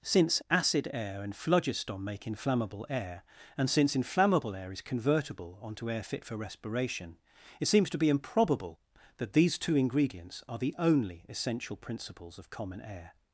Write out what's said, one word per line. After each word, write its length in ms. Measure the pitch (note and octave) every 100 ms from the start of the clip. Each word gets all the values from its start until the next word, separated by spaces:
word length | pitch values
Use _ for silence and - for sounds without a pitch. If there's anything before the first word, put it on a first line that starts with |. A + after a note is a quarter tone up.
Since 380 | - G3 D#3+ - -
acid 400 | F3+ - D#3 -
air 280 | C3 G2+ G2
and 140 | G2+
phlogiston 680 | - - F3 C#3 A#2 - F#2+
make 220 | G2 G2+
inflammable 640 | - G#2 C#3 B2 G#2+ G2+ -
air, 340 | C3 F#2 F2+ _ - -
and 140 | - D3
since 260 | - C#3+
inflammable 600 | C3 A#2+ - G3+ F3 A#2+
air 160 | F#2+ F#2
is 100 | F#2+
convertible 800 | - B2 A#2 D#3 - - F2 F#2+
onto 300 | A2 G#2+ A#2
air 100 | A2+
fit 240 | F#2+ -
for 140 | - G#2+
respiration, 800 | G#2+ - A2 A#2 B2+ - F2 E2+ _ _ - -
it 60 | -
seems 240 | G#3 F#3
to 80 | D3+
be 100 | D#3
improbable, 720 | C#3+ - - F3 B2+ F2+ E2 _ _ - -
that 160 | A2
these 240 | D3+ E3+ -
two 180 | - D3+
ingredients 680 | C3 C3+ C#3+ F2+ F2 - -
are 100 | A2+
the 160 | C3 D#3
only 480 | E3 D3+ G2+ F2 -
essential 480 | A2 B2+ A#2+ - G#2
principles 640 | - A2 - - E2+ F2
of 120 | -
common 300 | - G2+ F#2
air. 340 | A#2 F#2+ D#2+ _ _